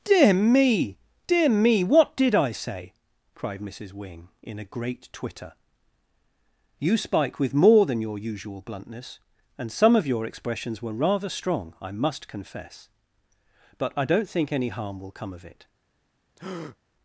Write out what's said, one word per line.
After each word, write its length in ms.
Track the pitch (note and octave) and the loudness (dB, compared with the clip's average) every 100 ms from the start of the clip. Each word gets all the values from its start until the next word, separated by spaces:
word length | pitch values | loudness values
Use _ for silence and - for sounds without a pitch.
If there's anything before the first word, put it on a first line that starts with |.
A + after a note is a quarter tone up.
"Dear 300 | - G4 B3 | 4 6 8
me! 640 | F#3 G#3+ C4 C4+ G#3+ A2 - _ _ - | 6 4 6 4 2 0 -6 _ _ 0
dear 200 | F4 D#4 | 2 4
me! 360 | G#3 A3+ A3 | 4 4 4
what 320 | F3+ D4+ D4 | 6 4 4
did 180 | - C4 | 2 2
I 180 | G3 C3 | 2 0
say?" 400 | A2 - F#2+ F#2 _ _ _ _ | -4 -8 -8 -12 _ _ _ _
cried 260 | - A2+ G2 | -10 -8 -6
Missus 320 | G2+ - G2+ | -10 -12 -14
Wing, 360 | G2+ G2 E2 F2 _ | -12 -12 -14 -20 _
in 160 | - G#2+ | -14 -12
a 80 | |
great 440 | G2+ A#2 A#2+ B2 - | -10 -8 -6 -8 -14
twitter. 400 | - A#2 - E2+ _ _ _ _ _ _ _ _ _ _ _ _ _ | -12 -10 -10 -18 _ _ _ _ _ _ _ _ _ _ _ _ _
"You 180 | D3 A3 | -2 -2
spike 400 | - E3 C#3 - | 0 -2 -2 -2
with 160 | C3+ | -2
more 320 | C#3 F#3+ A3+ | 4 6 6
than 160 | E3+ A#2 | 4 -2
your 160 | A2 G#2 | -4 -6
usual 440 | A2 G#2 A2 G2 | -8 -8 -10 -12
bluntness, 580 | F#2+ G2+ - A#2 - - _ _ _ - | -10 -12 -10 -14 -16 -20 _ _ _ -10
and 120 | A#2 | -10
some 240 | - A3 | 4 6
of 120 | A#3 D3 | 6 2
your 180 | A#2 | -2
expressions 560 | A2+ - B2 A2+ B2 A2 | -4 -8 -6 -6 -6 -8
were 120 | A2+ | -8
rather 360 | A2 D#3+ G3+ F#3 | -2 0 0 -4
strong, 460 | - F#3 D3 E2 - | -6 -4 -4 -6 -12
I 120 | F#2+ | -12
must 360 | G2+ D3 C3+ - | -4 -4 -4 -12
confess; 640 | G#2 F#2 - E2 - - _ _ _ _ _ _ _ _ _ | -12 -10 -14 -14 -20 -20 _ _ _ _ _ _ _ _ _
but 160 | B2+ | -4
I 100 | - | -2
don't 240 | C3+ F3+ G3+ | 0 0 0
think 220 | F3+ D3+ | -4 -2
any 180 | C#3+ B2 | -2 -4
harm 300 | G2+ G#2 G2 | -4 -8 -8
will 120 | F#2+ | -12
come 220 | - G2+ | -12 -12
of 120 | F2+ | -12
it. 220 | F2 - - _ _ _ _ _ _ _ F3 F3+ D#3 A2+ _ _ | -18 -20 -20 _ _ _ _ _ _ _ -12 -12 -12 -16 _ _